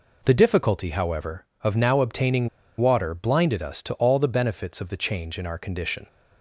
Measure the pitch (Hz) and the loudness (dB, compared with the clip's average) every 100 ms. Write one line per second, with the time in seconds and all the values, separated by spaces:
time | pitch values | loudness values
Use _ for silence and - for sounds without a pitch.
0 | _ _ - 127 220 185 113 98 90 80 | _ _ 2 6 6 6 2 -2 -2 -2
1 | 85 80 80 82 _ _ 110 104 120 139 | -2 -2 -6 -10 _ _ -2 2 2 2
2 | 123 - 131 127 120 _ _ - 123 123 | 0 0 0 0 -2 _ _ 0 2 2
3 | 85 82 113 147 170 98 76 - - - | 0 -4 0 2 2 0 -4 -8 -8 0
4 | 120 139 139 120 120 - 92 - 92 95 | 2 4 2 0 -2 -4 -6 -6 -6 -6
5 | - 98 85 87 87 82 - 90 82 - | -4 -4 -6 -8 -8 -8 -6 -6 -6 -8
6 | - _ _ _ | -12 _ _ _